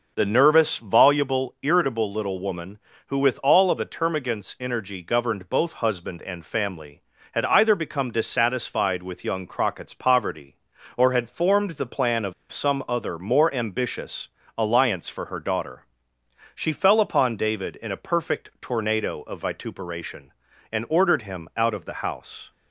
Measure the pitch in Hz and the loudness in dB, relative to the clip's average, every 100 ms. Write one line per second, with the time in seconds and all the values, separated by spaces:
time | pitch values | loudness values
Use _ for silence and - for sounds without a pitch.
0 | _ - 101 113 147 156 151 - 113 113 | _ -2 2 6 6 6 4 -4 2 6
1 | 135 147 135 131 131 _ 139 175 147 113 | 6 4 0 0 -2 _ 0 2 2 0
2 | 104 104 101 95 95 87 87 104 _ _ | -2 -2 -2 -2 -4 -4 -8 -14 _ _
3 | _ 139 139 - 135 170 190 131 107 - | _ 2 2 2 4 4 4 0 -4 -2
4 | 170 160 127 107 - - 127 120 98 95 | -2 -2 -2 -6 -6 -8 -4 -4 -6 -12
5 | 85 120 120 104 90 135 165 - 113 90 | 0 0 0 -4 -2 -2 -2 0 -2 -2
6 | 92 87 - 90 - 110 101 85 76 73 | -8 -8 -10 -10 -6 -4 -2 -6 -14 -18
7 | _ _ - 120 110 165 220 190 156 143 | _ _ -6 -4 2 4 4 2 0 -2
8 | 127 113 104 - 120 127 - 113 98 92 | 0 -2 -2 0 0 0 -4 0 0 0
9 | 92 87 113 95 90 - 107 - 85 - | -6 -6 -4 -4 -6 -2 -2 -2 -16 -2
10 | 131 127 104 80 71 _ _ _ - - | 2 2 0 -8 -16 _ _ _ -16 2
11 | 127 127 117 - 175 202 202 147 127 - | 4 4 -2 -2 2 2 0 -4 -6 0
12 | 123 117 101 - _ - 143 139 135 120 | 0 2 -2 -6 _ -2 0 0 -2 -2
13 | 101 82 95 135 160 135 117 95 123 - | -2 -4 2 4 4 2 -4 -2 -4 -4
14 | 73 - - _ _ - 110 117 131 92 | -8 -10 -12 _ _ -2 2 4 4 0
15 | - - 87 90 90 92 73 64 _ _ | -6 -8 -6 -4 -2 -2 -4 -12 _ _
16 | _ _ _ _ - - 160 147 190 220 | _ _ _ _ -20 -6 -4 2 4 4
17 | 208 151 127 107 107 107 92 80 110 95 | 4 2 2 2 0 0 -4 -6 -8 -8
18 | - 170 - 147 - _ - 120 107 110 | -2 -4 0 -4 -4 _ -4 -2 0 0
19 | 101 80 - 95 92 87 117 95 87 85 | -2 -6 -8 -6 -4 -4 -10 -8 -8 -8
20 | 85 76 71 _ _ _ _ 110 113 165 | -8 -12 -18 _ _ _ _ -6 0 2
21 | 185 147 101 90 82 - 113 104 82 - | 4 2 -2 -8 -8 0 0 0 -8 -4
22 | 95 67 - - - _ _ | -4 -6 -10 -16 -18 _ _